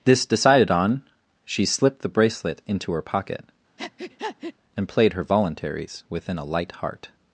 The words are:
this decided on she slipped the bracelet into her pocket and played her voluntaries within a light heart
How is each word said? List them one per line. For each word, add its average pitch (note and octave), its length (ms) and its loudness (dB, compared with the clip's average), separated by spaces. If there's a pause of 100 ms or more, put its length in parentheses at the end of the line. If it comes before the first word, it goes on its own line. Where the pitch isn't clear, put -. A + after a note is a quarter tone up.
this B2+ 220 4
decided B2 460 4
on G2+ 320 2 (420)
she - 180 -4
slipped C3+ 380 0
the - 80 -6
bracelet A2 560 0
into F#2+ 260 -4
her D#2+ 120 -4
pocket - 420 -6 (1300)
and G2 140 -6
played G#2+ 240 2
her F2+ 100 -6
voluntaries D#2+ 880 -4
within E2+ 260 -8
a D2 80 -10
light E2 280 -6
heart - 380 -10 (240)